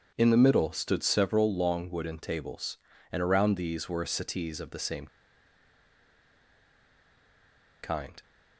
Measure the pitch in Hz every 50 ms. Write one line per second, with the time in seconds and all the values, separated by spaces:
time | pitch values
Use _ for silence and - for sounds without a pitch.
0 | _ _ _ - 117 117 117 117 127 135 131 101 80 80 - - - - 98 85
1 | - - - 104 98 92 - 110 107 110 98 87 90 87 87 87 87 90 87 85
2 | 80 82 82 80 - - 85 80 69 71 - - - - - _ _ _ - -
3 | - _ - 90 90 90 95 95 104 104 101 90 90 82 82 80 - - 87 85
4 | 85 - - - 92 - - 95 85 80 78 78 82 76 - 80 - - 85 73
5 | 71 - _ _ _ _ _ _ _ _ _ _ _ _ _ _ _ _ _ _
6 | _ _ _ _ _ _ _ _ _ _ _ _ _ _ _ _ _ _ _ _
7 | _ _ _ _ _ _ _ _ _ _ _ _ _ _ _ _ - - 82 76
8 | 71 69 - - _ _ _ _ _ _ _